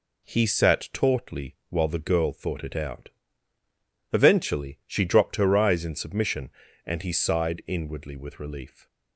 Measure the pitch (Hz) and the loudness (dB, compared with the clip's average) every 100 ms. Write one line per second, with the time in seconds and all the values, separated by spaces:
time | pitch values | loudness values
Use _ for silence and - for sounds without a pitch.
0 | _ _ - 117 110 - 98 82 - - | _ _ -4 0 0 4 4 4 -2 0
1 | 135 127 - 73 67 _ _ 85 78 80 | 0 0 -4 -10 -10 _ _ 0 0 -2
2 | 76 87 78 - 85 69 69 80 73 60 | 0 0 0 -2 -6 -6 -6 -6 -6 -10
3 | - _ _ _ _ _ _ _ _ _ | -16 _ _ _ _ _ _ _ _ _
4 | _ 101 139 196 - 76 69 - _ - | _ 4 6 6 0 -4 -6 -12 _ -2
5 | 90 110 - - 95 101 107 90 82 78 | 4 4 4 2 2 4 4 2 -2 -6
6 | 82 95 110 78 65 _ - _ - 80 | -6 -2 -2 -4 -8 _ -20 _ -6 -4
7 | 90 82 - 82 82 85 - 90 78 73 | -4 -2 0 0 0 -4 -4 -4 -4 -6
8 | 71 69 71 - 73 71 65 _ _ _ | -8 -10 -10 -10 -8 -8 -12 _ _ _
9 | _ | _